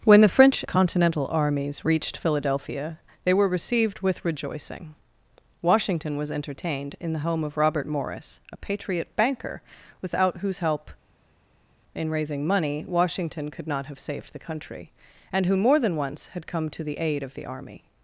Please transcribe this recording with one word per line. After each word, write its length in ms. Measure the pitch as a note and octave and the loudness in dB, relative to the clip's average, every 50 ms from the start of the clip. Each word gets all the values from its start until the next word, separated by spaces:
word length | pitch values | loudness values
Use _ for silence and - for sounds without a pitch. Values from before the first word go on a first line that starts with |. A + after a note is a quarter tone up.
| - | 10
When 180 | A3 G#3 G#3 | 10 10 10
the 80 | G#3+ G3 | 10 8
French 360 | - - C4 C4+ C4 - - | 8 8 8 8 8 2 -6
Continental 600 | - - F#3 F#3+ F3 - F3+ F3 E3+ D#3+ D#3 C#3 - | 0 2 4 4 4 4 4 2 4 2 0 -2 0
armies 540 | - D#3+ D3 D3 D3 C#3+ C#3 C#3+ C#3+ - - | 0 0 2 2 0 -2 -2 -4 -8 -4 0
reached 320 | E3 D#3+ D#3 - - - | 0 0 2 0 -4 -10
Philadelphia, 840 | - - E3 D3+ D3 C#3 C#3+ C3+ C#3+ - - C#3+ C#3+ C#3+ E3 D#3+ - _ _ - _ _ | -2 -2 0 0 0 0 0 -2 -2 -4 -6 -8 -6 -6 -8 -10 -12 _ _ -20 _ _
they 80 | F3+ | 2
were 160 | F#3 G3 G3+ F#3 | 4 4 4 2
received 520 | F3+ F3 - - B3 A#3 A3+ G#3+ G3 - | 2 -2 -2 0 0 2 2 0 -2 -2
with 240 | F#3+ F#3+ F3+ - - | -2 -2 -2 0 -2
rejoicing. 720 | E3+ D#3+ - - - - D3 - - - - - D3+ D3+ _ _ _ _ _ _ _ _ - _ _ _ _ | -4 -4 -2 -6 -8 -8 -8 -10 -10 -12 -12 -12 -16 -18 _ _ _ _ _ _ _ _ -20 _ _ _ _
Washington 560 | - E3+ F#3+ A3 - - F3+ D#3+ - D#3 D3 C#3+ | 2 2 4 4 2 0 -2 -2 -2 -4 -4 -4
was 140 | D3 D3 | -4 -4
entertained 640 | D3 D3 D3 - C#3 - - E3+ D3 C3+ C#3 C#3+ - _ | -4 -6 -6 -6 -10 -6 -6 -4 -4 -4 -6 -8 -10 _
in 120 | - E3 | -6 -4
the 80 | D#3+ D3+ | -4 -2
home 240 | C#3+ E3+ E3 D#3+ D#3 | -2 -2 -2 -2 -2
of 120 | D3 - | -2 0
Robert 300 | D3+ D3+ D#3 D#3 D#3 - | 2 2 2 2 0 -4
Morris, 540 | - D3+ D3 C3+ - F2 - - - - - _ - | -2 -4 -4 -4 -4 -8 -8 -10 -12 -12 -12 _ -18
a 40 | - | -16
patriot 540 | _ - - G3+ G3+ - - F3+ E3+ - _ _ | _ -6 -6 -6 -6 -4 -4 -4 -4 -4 _ _
banker, 460 | - A3 C4+ C4+ - - - - - _ - - - - - - _ | 2 2 2 2 -2 -6 -10 -10 -10 _ -20 -20 -20 -20 -20 -14 _
without 360 | - F3 - - F#3+ F#3 - E3 | -8 -4 0 2 2 2 0 -2
whose 200 | F#3 G3 F#3+ - | -4 -4 -4 0
help, 320 | F3+ D#3+ D3+ D3 - - - _ _ _ _ _ _ _ _ _ _ _ _ _ _ _ _ _ _ _ _ | 0 0 0 0 -4 -14 -20 _ _ _ _ _ _ _ _ _ _ _ _ _ _ _ _ _ _ _ _
in 160 | - E3 D#3 | -6 -4 -2
raising 360 | D#3 D#3 D#3 C#3+ D3 C#3 C#3+ | -2 -2 -2 -2 -2 -2 0
money, 400 | E3 G3 F#3+ D#3+ D3 D3 D3 F3 | 2 2 2 2 0 -4 -6 -6
Washington 640 | - F3+ E3+ F3+ E3+ - - F3 D#3 - E3 D3 D3+ | -2 2 2 2 2 0 -4 -4 -4 -4 -6 -8 -6
could 160 | - - D3+ | -8 -8 -6
not 220 | D#3+ D3 C#3 C3+ | -4 -4 -4 -4
have 100 | C#3 C#3+ | -8 -12
saved 340 | - - - C#3+ B2+ - - | -12 -8 -8 -8 -8 -8 -12
the 60 | - | -16
country 540 | C#3 - - D#3+ D#3 - - - - - - _ _ - - _ - _ _ | -14 -10 -8 -8 -8 -8 -10 -12 -14 -14 -16 _ _ -20 -20 _ -20 _ _
and 160 | - F#3+ F#3 | -2 0 2
who 100 | F3 G3 | 2 2
more 220 | F#3+ G3+ B3 D4 D4+ | 4 4 4 4 4
than 160 | C4 G3+ E3+ | 4 2 0
once 320 | D3+ C#3+ C3+ - - - - - | 0 -2 -4 -6 -8 -12 -10 -10
had 140 | F3+ - | -10 -8
come 220 | - - E3 D#3+ D3+ | -6 -4 -4 -4 -4
to 140 | - - D#3 | -4 -6 -6
the 160 | D3+ D3 - | -6 -4 -2
aid 240 | E3 D#3+ D3+ C#3+ C#3 | -2 -2 -2 -2 -4
of 100 | B2+ - | -8 -10
the 120 | - - | -10 -10
army. 360 | G#2+ C3 C3 - A#2+ G2+ - _ _ _ _ | -8 -10 -10 -12 -14 -16 -18 _ _ _ _